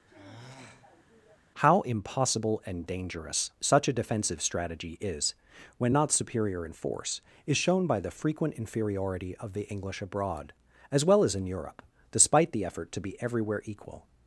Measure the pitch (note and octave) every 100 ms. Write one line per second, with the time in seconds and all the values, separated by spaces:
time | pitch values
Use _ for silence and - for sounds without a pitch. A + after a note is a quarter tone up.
0 | _ - G2 A2+ B2+ C3 A#2+ - - -
1 | _ - _ - _ - D3 F#3 B2 A2
2 | G2+ - C3 A2 A2 A2 - F2 E2 F2+
3 | F#2 E2+ D2+ - - _ - D3 C#3+ A#2+
4 | A2 A2 G#2 E2 - F#2 E2+ D#2+ E2+ D#2+
5 | G2+ D2+ - - _ - - _ A#2+ C3
6 | D3+ - - A#2 G#2+ F2+ D#2+ - C2+ G#1
7 | - - - - - C#3 - F#3+ F3 A2
8 | F2 - D#3 D3+ D#3 - A2 A#2 G#2+ G2
9 | F#2+ F#2 F#2 F2+ A2 G2 G2+ G2+ F#2+ -
10 | G2 G2+ G2 D#2 D2+ - _ _ - C#3+
11 | D#3 G#3 C#3 G2+ F#2 F#2 C#2+ - - _
12 | _ A2+ - D3 E3 A2 F2 - E2+ -
13 | F#2+ - A#2+ A#2 G#2+ G#2 - G#2 - D#2
14 | _ _